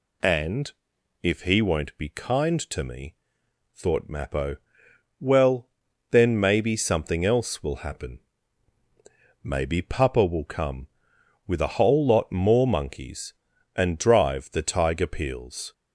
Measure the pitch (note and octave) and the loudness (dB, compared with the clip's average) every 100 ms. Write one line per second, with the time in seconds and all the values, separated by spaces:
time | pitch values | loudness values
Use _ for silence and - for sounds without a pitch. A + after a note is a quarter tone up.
0 | _ _ F#2+ D#2+ D#2 A#2 C#3+ _ _ _ | _ _ 0 0 0 -4 -6 _ _ _
1 | _ _ F2 E2+ F#2 G2+ G#2 D#2 D2+ _ | _ _ -4 -2 2 2 2 -2 -4 _
2 | D2 - - C3 D#3 E3+ - - C2 B1 | -12 -10 -4 -2 0 -4 -4 -8 -8 -10
3 | C#2+ _ _ _ _ _ _ _ F2+ D#2+ | -14 _ _ _ _ _ _ _ -2 -2
4 | - D2 C#2+ D2+ C#2+ C#2 _ _ _ _ | -4 -8 -6 -4 -4 -8 _ _ _ _
5 | _ _ B2+ C3+ C3 B2+ _ _ _ _ | _ _ 2 4 4 2 _ _ _ _
6 | _ A#2+ A#2+ A2 G2 G#2+ A2 A2 - E2 | _ 4 6 4 4 2 0 -4 -2 -2
7 | D#2 E2 F#2 A#2+ - - D2+ C2+ D2+ C2+ | -2 0 2 0 -2 -8 -6 -6 -8 -10
8 | C2 B1 _ _ _ _ _ _ _ _ | -14 -14 _ _ _ _ _ _ _ _
9 | _ _ _ _ - C#2 C2+ E2+ - - | _ _ _ _ -6 -4 -2 -4 -4 0
10 | C3 B2 F#2 E2 D2+ - D2+ C2 C2+ _ | 2 2 2 0 -6 -6 -6 -6 -14 _
11 | _ _ _ _ - E2+ D#2 - A2 D3 | _ _ _ _ -6 -2 -2 2 4 4
12 | C#3 A2 - F#2 G2 A#2+ C3 E2 C#2 - | 4 2 2 0 4 4 4 0 -2 -10
13 | C2 C2+ - _ _ _ _ - F#2 E2 | -14 -14 -16 _ _ _ _ -2 -2 2
14 | A#2 A2+ D2 C2+ - D#2+ - F#2 E2 E2 | 4 4 4 -2 -6 -6 -4 0 0 0
15 | F2 - D2 B1+ B1 - - _ _ | -4 -4 -6 -8 -12 -14 -14 _ _